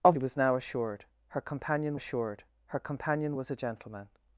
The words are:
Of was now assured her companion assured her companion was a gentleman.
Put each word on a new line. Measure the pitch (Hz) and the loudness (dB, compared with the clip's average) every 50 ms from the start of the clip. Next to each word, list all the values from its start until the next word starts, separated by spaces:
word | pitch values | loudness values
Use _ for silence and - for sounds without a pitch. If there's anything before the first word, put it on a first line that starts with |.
| - | 10
Of | 180 170 | 8 8
was | 139 127 131 - | 8 0 0 2
now | 143 135 131 127 | 4 4 4 4
assured | 127 - - - 127 117 110 104 101 - _ _ _ _ | 2 0 -4 -4 -2 -2 -4 -4 -8 -12 _ _ _ _
her | _ - 143 | _ -6 -6
companion | - - 151 131 - - 151 147 151 147 147 | -4 -4 -8 -6 -2 -2 -2 0 0 -2 -4
assured | 139 - - - 123 113 110 104 - - _ _ _ _ | -4 -6 -4 -2 -2 -2 -2 -6 -10 -14 _ _ _ _
her | - - 135 | -8 -8 -6
companion | - - 143 131 - 156 147 151 151 147 147 | -4 -6 -8 -4 -2 -2 0 0 0 -2 -2
was | 135 131 - | -4 -4 -6
a | 139 | -6
gentleman. | - - 120 113 - - 104 110 101 101 101 _ _ _ _ _ | -4 -4 -4 -4 -6 -12 -12 -12 -12 -12 -14 _ _ _ _ _